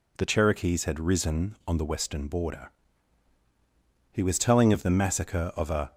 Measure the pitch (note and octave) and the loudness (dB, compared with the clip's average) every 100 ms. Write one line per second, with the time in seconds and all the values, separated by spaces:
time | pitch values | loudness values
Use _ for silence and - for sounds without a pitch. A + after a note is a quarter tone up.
0 | _ - F#2+ - G#2+ G2+ F2 F2 - D#2+ | _ -6 -2 2 4 2 0 0 -2 -2
1 | E2 F#2 E2 D#2 F#2 - - E2 D#2 D#2 | 0 0 0 -2 -4 -8 -4 -2 -2 -4
2 | - D#2 C#2+ F2 E2 - - _ _ _ | -6 -8 -6 -6 -6 -8 -16 _ _ _
3 | _ _ _ _ _ _ _ _ _ _ | _ _ _ _ _ _ _ _ _ _
4 | _ - F#2 F2+ - A#2+ A2+ G2+ F#2 F2+ | _ -4 -2 0 4 6 6 4 2 2
5 | G2 - F2 F2 E2+ - D#2+ D#2 C#2+ | 2 -2 -4 -4 -4 -4 -4 -4 -4